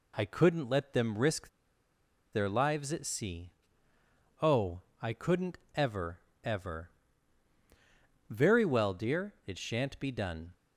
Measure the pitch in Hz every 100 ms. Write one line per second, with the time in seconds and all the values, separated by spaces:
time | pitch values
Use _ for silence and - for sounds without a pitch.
0 | _ - 107 - 175 170 120 135 - 127
1 | 117 104 143 - - _ _ _ _ _
2 | _ _ _ 110 101 104 143 151 139 160
3 | - - 104 85 87 _ _ _ _ _
4 | _ _ _ _ 160 135 95 87 _ _
5 | 113 117 - 180 180 - _ - 139 104
6 | 85 85 _ _ 120 104 92 80 85 _
7 | _ _ _ _ _ _ _ _ _ _
8 | _ _ _ 107 160 233 202 123 101 90
9 | 110 160 202 _ - 90 - 113 135 -
10 | 135 113 95 80 87 - _